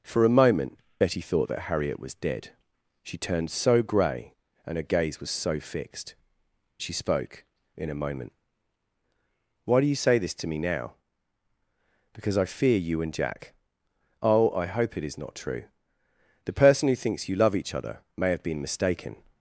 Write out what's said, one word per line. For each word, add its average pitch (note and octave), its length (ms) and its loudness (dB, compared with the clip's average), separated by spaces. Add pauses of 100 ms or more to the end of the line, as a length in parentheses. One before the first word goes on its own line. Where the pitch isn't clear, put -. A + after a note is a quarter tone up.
For A2+ 220 4
a A2+ 40 6
moment A#2 500 4 (200)
Betty F2+ 220 2
thought D#2+ 280 0
that - 180 -6
Harriet D2 320 -2
was C2+ 140 -12
dead, C#2 360 -6 (540)
she - 140 -10
turned E2 340 -2
so A#2+ 300 4
gray F2 520 0 (320)
and E2 120 -4
her D#2+ 60 -4
gaze E2 360 0
was - 120 -10
so D#2 280 -2
fixed. - 560 -10 (680)
She - 100 -8
spoke - 520 -4 (320)
in D#2+ 140 -6
a C#2+ 40 -6
moment. C#2+ 380 -6 (1300)
"Why B2 160 4
do C#3+ 60 2
you C#3+ 80 0
say B2 240 2
this F2+ 160 -4
to - 120 -8
me D#2+ 120 -4
now?" D#2 360 -4 (1200)
"Because G2+ 240 -2
I F#2+ 60 4
fear A#2+ 340 2
you E2 240 -2
and D#2+ 120 -4
Jack - 380 -6 (720)
Oh, A2 280 4
I F2 140 -2
hope A2 300 -4
it E2 60 -4
is D2 160 -8
not C#2+ 160 -12
true. B1 300 -8 (800)
The - 80 -4
person C#3 360 6
who C3 60 4
thinks A2 340 -4
you F#2+ 60 -4
love G2+ 220 4
each - 180 -6
other A1 280 -8 (140)
may F#2 140 0
have E2+ 120 -2
been D#2 200 -4
mistaken. C#2 600 -4 (160)